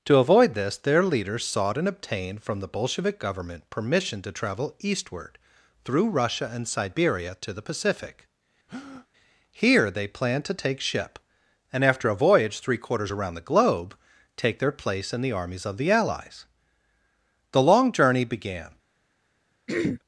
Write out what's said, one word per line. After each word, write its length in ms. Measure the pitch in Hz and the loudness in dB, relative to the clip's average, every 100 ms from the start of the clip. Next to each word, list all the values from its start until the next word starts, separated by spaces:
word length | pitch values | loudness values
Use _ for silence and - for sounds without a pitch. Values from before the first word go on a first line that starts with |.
To 120 | - 143 | 6 6
avoid 380 | 127 214 240 | 8 8 6
this 220 | 104 98 - | 2 -2 -2
their 260 | 139 156 | 2 4
leaders 420 | 190 135 95 117 | 4 0 -2 -4
sought 320 | - 113 98 117 | -2 0 0 0
and 100 | 190 | -2
obtained 560 | 180 - 104 92 104 | -4 -6 -4 -4 -6
from 160 | - 101 | -6 -6
the 80 | 95 | -6
Bolshevik 520 | 101 127 - 190 202 | -4 -2 -2 -4 -2
government 500 | 101 98 87 85 _ | -6 -4 -8 -12 _
permission 520 | - 113 175 185 104 | -6 0 0 0 -8
to 80 | 98 | -10
travel 460 | - 107 98 143 - | -6 -6 -4 -6 -6
eastward 580 | 202 190 - 87 - _ _ _ _ _ | -4 -4 -4 -12 -14 _ _ _ _ _
through 260 | - 139 226 | -2 0 2
Russia 400 | 156 117 - 123 | 0 0 -2 -6
and 160 | 120 117 | -6 -6
Siberia 680 | - 98 156 170 95 87 92 | -4 -4 0 0 0 -6 -10
to 100 | - | -10
the 100 | 95 | -10
Pacific. 680 | - 156 208 - 85 - _ _ _ _ _ 262 277 269 _ _ _ _ _ | -10 -2 -2 -2 -8 -16 _ _ _ _ _ -16 -16 -20 _ _ _ _ _
Here 400 | - 233 254 107 | 0 4 6 4
they 180 | 98 101 | -2 -6
planned 360 | - 127 131 - | -2 -2 -2 -4
to 80 | |
take 260 | 165 135 135 | -4 -2 -2
ship 380 | - 110 95 - _ _ _ _ _ | -2 -4 -6 -14 _ _ _ _ _
and 120 | 131 | 0
after 240 | 135 123 117 | 0 2 -2
a 80 | 101 | 2
voyage 420 | 151 202 110 - | 4 4 2 -6
three 200 | - 117 | -4 -4
quarters 340 | - 117 101 | -2 -4 -4
around 240 | 101 95 | -6 -6
the 80 | 85 | -8
globe 520 | 82 170 240 98 92 - _ _ _ - | 0 2 2 0 -6 -16 _ _ _ -2
take 220 | 120 107 | -2 0
their 140 | 135 | -4
place 400 | 135 113 98 - | -2 -4 -4 -4
in 80 | 120 | -6
the 120 | 131 | -4
armies 340 | 101 87 90 107 | -4 -6 -8 -8
of 100 | 101 | -4
the 140 | 151 | 0
Allies. 560 | 220 185 78 - - - _ _ _ _ _ _ _ _ _ _ | 2 0 -4 -10 -20 -20 _ _ _ _ _ _ _ _ _ _
The 100 | 135 | 4
long 300 | 135 220 262 | 6 6 6
journey 320 | 196 135 127 | 4 4 4
began. 480 | 120 110 101 90 80 _ _ _ _ _ _ _ _ _ - 180 175 247 | 0 -4 -6 -8 -12 _ _ _ _ _ _ _ _ _ -6 -2 -2 -2